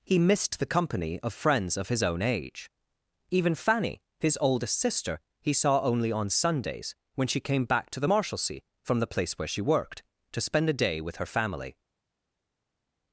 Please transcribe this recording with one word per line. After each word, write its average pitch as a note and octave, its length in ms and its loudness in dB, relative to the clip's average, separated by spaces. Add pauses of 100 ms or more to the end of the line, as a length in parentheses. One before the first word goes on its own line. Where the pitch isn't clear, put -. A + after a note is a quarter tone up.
He F#3 160 4
missed F#3 400 2
the C#3 60 0
company F2+ 560 -2
of A#2 120 -4
friends A2 440 0
of G2 120 -6
his A2+ 140 2
own F2 180 0
age; G2 480 -4 (600)
even E3+ 260 2
Fanny, G#3 460 -2 (180)
his D#3 220 0
oldest B2+ 380 0
sister, - 400 -2 (220)
he D3 120 0
saw C#3 280 2
only A#2 300 2
on G#2 180 0
Sundays G#2+ 680 -2 (200)
when C3 120 0
she - 120 -2
came C3+ 260 0
back A#2+ 260 0
to - 80 -8
the C#3 80 0
Marshalsea - 560 0 (220)
from A#2+ 160 0
the A2+ 80 2
place - 320 -2
where D#2+ 80 -2
she - 140 -4
worked, C3 420 0 (280)
to A#2 100 -4
spend D#3+ 280 0
a D#3 40 2
day G2 280 0
with E2 160 -6
her F2+ 80 -4
family. E2+ 500 -2 (1400)